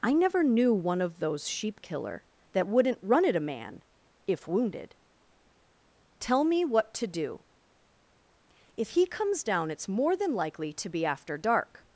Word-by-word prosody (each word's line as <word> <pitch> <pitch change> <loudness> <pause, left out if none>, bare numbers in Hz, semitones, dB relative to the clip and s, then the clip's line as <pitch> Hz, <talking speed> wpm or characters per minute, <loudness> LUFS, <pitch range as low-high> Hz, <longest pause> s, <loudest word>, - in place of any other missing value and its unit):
I 240 +6 +3
never 365 +2 +4
knew 245 -3 +5
one 180 -2 0
of 175 -1 -3
those 155 -2 -3
sheep 215 -1 -4
killer - - -8 0.3
that 185 -1 +2
wouldn't 255 +2 +3
run 245 - +5
at - - +3
a - - +3
man, 135 -8 -8 0.4
if 180 -6 -2
wounded." 205 +5 -2 1.2
"Tell 255 +3 +2
me 340 +2 +3
what 220 -6 +1
to 235 - -2
do." 170 -5 -6 1.3
"If 225 - -4
he 355 +1 +5
comes 400 -1 -2
down 170 -7 0
it's 155 - -7
more 265 - +2
than 380 -5 -1
likely 155 -5 -4
to 195 +6 -6
be 165 -1 -2
after 145 0 -3
dark. 230 +9 0
215 Hz, 165 wpm, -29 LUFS, 165-260 Hz, 1.3 s, knew